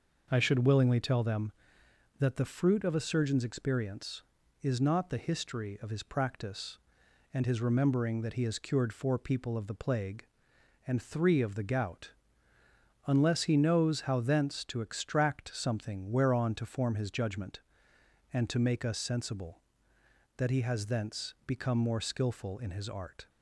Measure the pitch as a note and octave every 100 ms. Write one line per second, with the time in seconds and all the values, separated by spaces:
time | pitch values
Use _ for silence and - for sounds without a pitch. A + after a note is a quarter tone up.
0 | _ _ _ B2+ - C3 B2+ C#3 B2+ A#2+
1 | - B2 A#2 G#2+ G#2+ _ _ _ _ _
2 | _ _ C3+ - B2+ - F3 G#3 F#3+ D#3
3 | - D#3+ C#3+ C#3 A#2+ - C#3+ B2+ G#2 G2+
4 | - - _ _ _ _ C#3+ B2 C#3+ E3+
5 | F3+ A#2 - E3 - A#2+ G#2 G2+ G#2+ G#2+
6 | - - C3 - G#2 G2+ - - _ _
7 | _ _ _ C3+ B2 A#2 A#2+ A#2+ C#3 B2+
8 | A#2 A2+ A2+ B2+ A#2 G#2+ - C#3 A#2+ -
9 | C3+ B2 - B2+ A#2+ A#2 G2+ G#2 - A#2+
10 | G2 G#2+ _ _ _ _ _ _ - B2+
11 | - D3+ F3+ D#3 A2+ G2+ G2+ B2+ G2+ E2
12 | - _ _ _ _ _ _ _ _ _
13 | - C#3 D3+ D#3+ - D3 D3+ E3+ D#3+ D3+
14 | - C3 A#2 D3+ C#3+ - - A#2+ A2 -
15 | - D3+ D3+ - - - C3+ A2 - G2
16 | F#2+ B2 C3+ B2 A#2 G#2+ A#2 - B2 G#2+
17 | G#2 - A2+ G2 G2 - _ _ _ _
18 | _ _ _ B2+ A2+ B2 A#2+ A#2+ A#2+ G#2+
19 | - A#2+ - G2+ E2+ - _ _ _ _
20 | _ _ _ - B2+ C3 A#2+ A#2 G2+ A#2+
21 | G#2+ - - - - B2+ C3 A#2 A#2 A2+
22 | - - B2+ - G2 G2+ A#2+ F#2 G2+ G2+
23 | F2 - - _